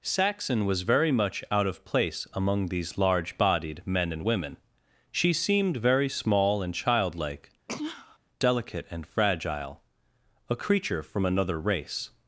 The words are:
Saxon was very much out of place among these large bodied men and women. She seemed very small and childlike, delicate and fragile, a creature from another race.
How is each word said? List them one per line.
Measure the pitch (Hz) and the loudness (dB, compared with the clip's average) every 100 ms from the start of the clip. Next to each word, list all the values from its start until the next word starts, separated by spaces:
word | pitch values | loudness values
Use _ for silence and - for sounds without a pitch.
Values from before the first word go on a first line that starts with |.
Saxon | - - 196 202 - 117 | -2 0 0 0 -2 0
was | 101 92 | 2 0
very | 90 131 160 | 2 4 4
much | 127 101 - - | 2 2 -2 -2
out | 104 98 | 0 0
of | 87 | -4
place | - 135 90 - - | -4 0 0 -4 -8
among | 95 98 101 92 | 0 2 2 0
these | 90 82 - | -2 -2 2
large | 95 90 85 - | 2 2 0 0
bodied | 101 85 80 73 | 2 2 -2 -8
men | 87 92 87 | -2 0 0
and | 80 | -2
women. | 87 110 73 - _ _ _ _ _ | 0 -2 -4 -10 _ _ _ _ _
She | - 175 | 0 0
seemed | 160 - 202 196 135 | 0 0 0 0 0
very | 120 131 139 | 2 2 0
small | - 113 101 98 104 | -2 2 4 4 2
and | 90 | -2
childlike, | 87 - 117 95 82 76 71 - _ - - 311 - - _ _ _ | -2 0 0 0 -2 -6 -6 -16 _ -12 -8 -8 -10 -20 _ _ _
delicate | 127 123 113 82 - | 0 0 -4 -10 -8
and | 85 80 | -10 -6
fragile, | - 104 87 82 73 69 71 _ _ _ _ _ _ _ | 0 2 0 -4 -6 -8 -12 _ _ _ _ _ _ _
a | |
creature | 117 - 202 - 82 | -6 0 0 0 -6
from | 78 104 | -4 -2
another | 92 92 92 80 | 0 2 0 -2
race. | 90 90 - - - _ | -2 -2 -4 -10 -12 _